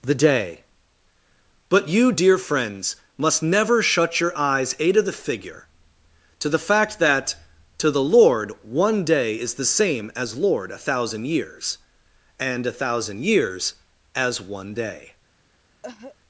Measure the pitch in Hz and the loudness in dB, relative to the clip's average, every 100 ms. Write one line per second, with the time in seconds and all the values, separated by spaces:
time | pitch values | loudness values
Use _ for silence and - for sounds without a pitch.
0 | 123 135 147 131 92 80 _ _ _ _ | -2 2 4 2 -2 -10 _ _ _ _
1 | _ _ _ _ _ _ _ 196 151 196 | _ _ _ _ _ _ _ 0 4 4
2 | 254 185 185 185 - 143 113 98 92 - | 4 4 4 4 2 -2 -2 -6 -8 -10
3 | _ - 151 - 160 196 - 233 - - | _ -2 0 0 2 2 4 2 2 2
4 | 165 165 175 151 143 135 131 - 160 202 | 0 0 -2 -2 0 0 -2 -2 2 2
5 | 190 - - 117 90 78 - _ _ _ | 0 -6 -6 -6 -8 -18 -20 _ _ _
6 | _ _ _ _ 151 151 - 208 214 - | _ _ _ _ -2 -2 2 2 2 2
7 | 156 135 131 - - _ _ - 156 139 | 2 2 -2 -10 -18 _ _ -2 0 2
8 | 139 233 190 117 107 - 107 131 202 220 | 4 6 8 4 -2 -10 -6 0 0 0
9 | 156 151 117 110 120 - 131 - 208 127 | 2 2 2 -4 -6 -4 -2 0 0 -2
10 | 104 120 123 117 196 127 95 101 - 127 | -6 -8 -8 -2 0 0 -4 -8 -4 -2
11 | 113 107 123 160 104 - - - _ _ | -4 -6 -4 -4 -4 -10 -10 -10 _ _
12 | _ _ _ - 131 127 120 - 131 120 | _ _ _ -8 -6 -4 -6 -4 -4 -4
13 | 107 101 170 208 107 92 - - _ _ | -4 -6 0 0 0 -6 -8 -10 _ _
14 | _ 131 127 110 95 98 98 104 110 82 | _ -4 -4 -4 -10 -12 -10 -8 -8 -10
15 | - _ _ _ _ _ _ _ 254 214 | -20 _ _ _ _ _ _ _ -18 -16
16 | 254 _ | -20 _